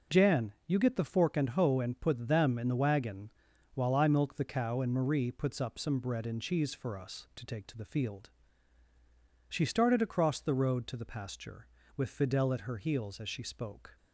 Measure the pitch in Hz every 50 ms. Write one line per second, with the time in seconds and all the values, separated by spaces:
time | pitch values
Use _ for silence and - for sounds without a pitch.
0 | _ _ - 185 190 202 175 127 113 101 - _ _ - 175 202 220 254 254 -
1 | 156 - - 185 175 151 - 156 139 123 120 185 180 143 131 131 123 120 123 _
2 | - 165 139 117 120 113 151 165 160 135 120 117 120 123 123 123 139 147 151 147
3 | 123 113 95 98 101 107 _ _ _ _ _ _ _ _ - 135 123 123 131 139
4 | 156 151 147 143 143 135 - - 131 - - 135 120 113 120 131 131 123 123 131
5 | 127 135 156 147 123 120 - - - 139 - - 135 113 _ - - 151 143 131
6 | 117 127 120 113 110 117 113 113 - - 180 170 151 135 - - - 123 104 95
7 | 92 - - - - _ _ - 120 - 123 107 101 - - 110 104 - - 151
8 | 131 110 101 98 - - _ _ _ _ _ _ _ _ _ _ _ _ _ _
9 | _ _ _ _ _ _ _ _ _ _ - - 165 - - - 233 240 247 226
10 | 226 - - - 165 156 135 - - 160 139 131 135 131 127 123 117 - - 117
11 | 113 - - 117 101 95 - - - - 95 95 - _ - _ _ _ - -
12 | 131 - - - 147 131 135 135 135 131 131 120 - 120 123 104 - 160 151 131
13 | 107 101 98 - 110 - - - 117 - - - 120 104 101 117 - - - _
14 | _ _